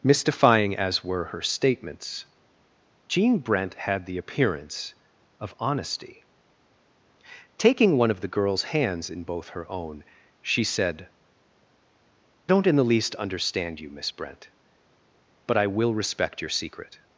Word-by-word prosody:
Mystifying 130 -7 +5
as 95 -1 0
were 90 -1 -3
her - - -10
statements, 130 -3 -1 0.8
Jean 225 +6 +4
Brent 105 - -1
had 100 -2 -3
the 90 -1 -6
appearance 75 -4 -3 0.4
of - - -10
honesty. - - -4 1.4
Taking 220 - +6
one 120 -1 +5
of 100 -4 -2
the - - -4
girl's 100 - -1
hands 95 - -1
in 85 +1 -9
both 85 0 -8
her 85 0 -11
own, 80 -5 -9 0.4
she - - +1
said, - - -2 1.4
"don't 190 +1 +5
in 170 - +6
the 130 -4 +4
least 115 -1 +2
understand 90 -4 -3
you, 75 -1 -12
Miss 70 0 -5
Brent, - - -13 1.0
but 120 - +1
I 105 -1 +4
will 110 +3 +1
respect 105 -2 -2
your - - -7
secret." - - -5
100 Hz, 135 wpm, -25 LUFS, 90-130 Hz, 1.4 s, Taking